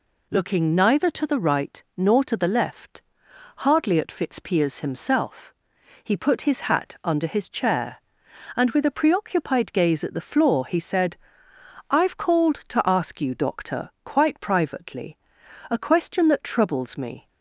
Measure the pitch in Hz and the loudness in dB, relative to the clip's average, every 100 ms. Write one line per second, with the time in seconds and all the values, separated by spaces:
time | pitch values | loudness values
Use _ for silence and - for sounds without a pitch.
0 | _ _ _ 202 180 180 160 170 196 285 | _ _ _ -4 0 0 2 4 4 4
1 | 359 - 302 277 165 143 143 - _ - | 0 -2 -2 0 2 0 -2 -10 _ 0
2 | 190 240 269 208 175 233 180 - - - | 4 4 2 -2 0 0 -2 -6 -20 -20
3 | _ _ _ - - - 269 311 220 165 | _ _ _ -20 -20 -4 2 2 2 0
4 | - - 170 - - 170 143 - 143 131 | 0 -6 -6 -6 -2 0 0 -2 -6 -6
5 | - 262 127 - - _ _ _ _ - | -2 -2 -2 -10 -20 _ _ _ _ -20
6 | - 196 - 269 - 269 - 156 - - | -4 -2 0 0 0 -2 0 -2 -2 -8
7 | 175 151 160 214 - - 240 139 123 - | -2 -2 -2 -4 -6 -4 0 0 -4 -10
8 | _ _ _ - - - 247 294 285 - | _ _ _ -20 -10 -2 0 2 0 0
9 | 311 370 - 349 - 254 226 - 170 160 | 2 2 0 -4 0 -2 0 0 2 0
10 | - 165 - 294 311 147 127 175 - 190 | -2 -8 -2 2 4 2 0 -4 -2 -2
11 | 180 - _ _ _ - - - _ 294 | -2 -4 _ _ _ -20 -20 -20 _ 0
12 | 370 - - 339 330 285 - 240 - 185 | 0 -2 2 4 4 0 -2 -2 2 0
13 | - - 131 127 143 - - 127 - _ | -2 -4 -4 -2 -4 -4 -8 -8 -8 _
14 | - - 311 - - 185 156 - - 127 | -4 0 0 -2 -2 0 0 -4 -12 -12
15 | 131 - _ _ - - - 233 - 339 | -12 -16 _ _ -20 -20 -6 -6 2 2
16 | - - 320 285 - - 190 139 127 - | 2 2 4 2 0 0 0 0 -4 -8
17 | 123 127 _ _ | -8 -10 _ _